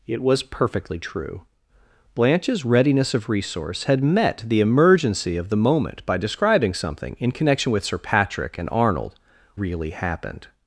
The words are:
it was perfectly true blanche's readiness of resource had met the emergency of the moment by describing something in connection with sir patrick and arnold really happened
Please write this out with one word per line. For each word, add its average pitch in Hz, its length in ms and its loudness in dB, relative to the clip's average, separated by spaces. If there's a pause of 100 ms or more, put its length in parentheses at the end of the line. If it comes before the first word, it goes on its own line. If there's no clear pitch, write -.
it 117 140 -4
was 131 220 2
perfectly - 560 -4
true - 460 -10 (680)
blanche's 156 520 2
readiness 131 480 4
of 113 160 -2
resource 92 560 -4
had 135 180 2
met 170 420 0
the 113 140 2
emergency 120 800 4
of 87 120 -6
the 107 60 0
moment 110 500 0
by 92 120 0
describing 113 560 0
something - 460 -8
in 120 120 0
connection 139 400 0
with 104 140 0
sir - 120 -4
patrick - 600 -2
and 87 140 -6
arnold 95 440 0 (440)
really 85 300 -4
happened - 580 -8 (180)